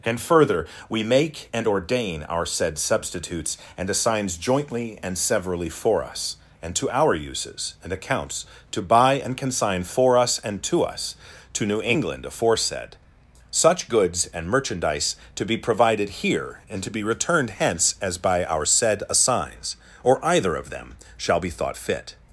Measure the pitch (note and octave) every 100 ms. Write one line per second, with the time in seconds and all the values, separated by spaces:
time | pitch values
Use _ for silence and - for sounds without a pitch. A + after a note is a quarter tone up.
0 | A2+ A#2+ - E3 C#3+ F2 - - - A2
1 | A2 C3 D#3+ - - A#2 G#2+ G2+ F#2 B2
2 | G#2+ D#2+ D#2 E2+ E2+ - F2 D2+ - A2
3 | - F2+ - E2+ D#2 - - - F#2+ G2
4 | A#2 A2 G2+ E2 B2 C3+ D3 A#2+ A#2 G#2
5 | F#2 F2+ - G#2+ F#2 F2 E2+ - A#2 F#2
6 | B1+ - - - - - E2+ E2+ - B2
7 | D#3 F2 C#2+ C2 - - - - - F#2
8 | - B2 C#2 - - - - - F2+ A#2
9 | C3 C#3 - B2+ C3+ B2+ G#2+ F#2 F2 -
10 | C3 B2 A#2+ - A2+ G2 - E3+ - -
11 | - - - - - - G#2 G#2 G#2 A#2+
12 | F2+ C2 C2 - A2+ A2 - C2 A1+ -
13 | - - _ - - - D#3+ F3+ - A#2
14 | F2+ F2 - E2+ E2+ C3 - F2+ E2 D2
15 | - - - - - A2+ - G#2 A#2 G#2+
16 | G2+ - G3+ F2 C2+ - - G#2+ G#2 G#2+
17 | G#2 A2+ - E3+ A#2+ - D3+ E2+ - -
18 | G2 E2+ F#2+ F2+ F2+ D#2+ D2+ - A2+ G#2
19 | - - - A2+ C2+ - - - - -
20 | B2 C3 D3+ F3+ F#2+ C#2 B1+ C2+ A#1+ -
21 | - - - E2+ F2 - C2+ - - C#2+
22 | - - -